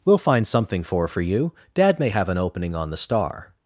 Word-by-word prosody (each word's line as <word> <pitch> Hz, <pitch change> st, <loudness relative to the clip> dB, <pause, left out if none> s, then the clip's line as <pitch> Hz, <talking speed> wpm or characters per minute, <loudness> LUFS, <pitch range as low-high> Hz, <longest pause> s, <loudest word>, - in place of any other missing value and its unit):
"We'll 200 Hz, +2 st, +7 dB
find 125 Hz, -, +2 dB
something 105 Hz, -7 st, 0 dB
for 85 Hz, 0 st, -1 dB
for 85 Hz, -, -4 dB
you. 105 Hz, -, 0 dB, 0.2 s
Dad 190 Hz, -1 st, +4 dB
may 130 Hz, -5 st, +2 dB
have 105 Hz, -4 st, 0 dB
an 90 Hz, -, -1 dB
opening 90 Hz, -1 st, -3 dB
on 80 Hz, -1 st, -5 dB
the 80 Hz, -, -6 dB
Star." -, -, -2 dB
95 Hz, 230 wpm, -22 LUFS, 85-130 Hz, 0.2 s, We'll